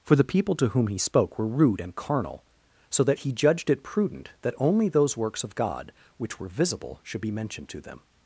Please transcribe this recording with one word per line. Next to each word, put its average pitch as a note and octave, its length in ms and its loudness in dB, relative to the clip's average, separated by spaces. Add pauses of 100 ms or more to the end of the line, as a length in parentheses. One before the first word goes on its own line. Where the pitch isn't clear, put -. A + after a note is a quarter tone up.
For D#3 120 6
the C#3 80 4
people F#3 320 2
to B2 140 2
whom A#2 180 2
he G2+ 100 -4
spoke - 400 0
were A2 100 0
rude A#2+ 320 4
and F2+ 160 -10
carnal, G2+ 480 -4 (460)
so - 140 2
that C#3 160 2
he C#3 120 -4
judged D3 380 2
it C#3 140 0
prudent - 480 -2 (100)
that B2+ 160 -4
only G3 320 2
those D3 260 2
works A2 280 -4
of G#2+ 100 -10
God D2+ 380 -4 (260)
which - 220 -8
were F#2+ 100 -10
visible G2 540 -4
should - 180 -8
be G#2+ 100 -4
mentioned G#2 380 -8
to D2 120 -12
them." C2+ 200 -16 (240)